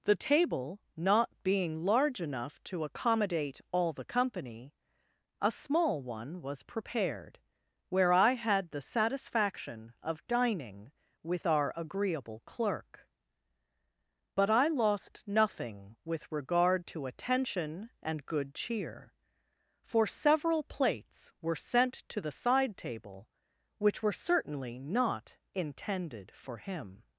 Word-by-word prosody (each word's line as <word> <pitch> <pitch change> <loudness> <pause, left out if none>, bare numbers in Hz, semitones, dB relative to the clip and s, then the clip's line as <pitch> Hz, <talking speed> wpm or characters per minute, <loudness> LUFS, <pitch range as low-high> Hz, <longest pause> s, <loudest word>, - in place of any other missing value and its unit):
The 210 - +6
table 205 - +2 0.2
not 200 +8 +4
being 180 -4 +1
large 250 +2 +3
enough 140 -3 -5
to 170 -5 -3
accommodate 175 - 0
all 175 -2 +2
the - - -10
company, 140 - -2 0.7
a - - +4
small 305 - +1
one 125 +8 -7
was 140 -2 -6
prepared, 220 - -4 0.5
where 185 -1 +5
I 195 +7 +8
had 205 -8 +1
the 145 - -5
satisfaction 210 - -1
of 160 -1 -5
dining 155 - -1 0.3
with 175 +3 -3
our 150 -3 +3
agreeable 160 - -3
clerk; 225 -3 -4 1.3
but 195 +1 +4
I 245 +7 +6
lost 215 -9 0
nothing 115 - 0
with 165 -1 -5
regard 175 +4 +2
to 145 -4 -4
attention 200 - -2
and 155 -3 -4
good 140 -3 -3
cheer, 230 -3 -5 0.7
for 225 -2 +3
several 310 +4 +3
plates - - -2
were 165 -1 -1
sent 250 +1 +2
to 210 - -4
the 150 - -4
side 255 - +2
table 100 -2 -9 0.5
which 210 0 +2
were 210 -1 +2
certainly 145 - 0
not 220 - -1 0.2
intended 160 - -5
for 125 -3 -10
him. 115 - -9
180 Hz, 120 wpm, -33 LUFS, 145-225 Hz, 1.3 s, I